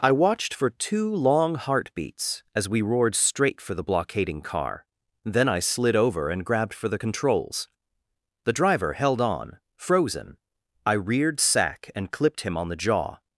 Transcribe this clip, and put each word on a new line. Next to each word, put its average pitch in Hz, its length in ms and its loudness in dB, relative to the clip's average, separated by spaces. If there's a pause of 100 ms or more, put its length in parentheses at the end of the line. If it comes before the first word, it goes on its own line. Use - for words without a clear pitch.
I 131 80 8
watched 180 440 2
for 127 160 0
two 214 420 -2
long 160 400 2
heartbeats - 880 -4 (140)
as 101 120 0
we 110 140 0
roared 113 320 2
straight - 480 0
for - 140 -6
the 85 80 -4
blockading 85 580 -2
car, 71 460 -6 (360)
then 113 240 2
I 95 120 2
slid 120 360 0
over 87 360 2
and 92 120 -4
grabbed 110 300 -2
for - 160 -6
the 101 80 -2
controls. 110 720 -2 (800)
The 120 80 2
driver 123 400 2
held 131 260 0
on, 98 400 -4 (160)
frozen. - 640 -2 (480)
I 107 80 4
reared 123 480 0
sack - 540 0
and 98 180 -6
clipped - 280 0
him 90 160 -4
on 85 120 -4
the 85 80 -6
jaw. 92 420 -2 (180)